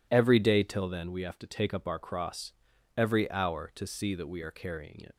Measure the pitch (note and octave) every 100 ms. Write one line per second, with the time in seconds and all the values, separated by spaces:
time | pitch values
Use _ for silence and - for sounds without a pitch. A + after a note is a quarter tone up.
0 | _ A#2+ A#2+ A#2+ G#2+ G#2 G2+ G#2 F#2 F2+
1 | E2+ F#2 F2+ - - - G#2 G2 - E2
2 | - F#2 E2+ - - _ _ _ _ -
3 | A2+ A2 G#2 G2 F#2 D#2+ D#2+ - G2 -
4 | G#2 F2+ D#2 F2 D#2+ - F#2 D#2+ D2 -
5 | -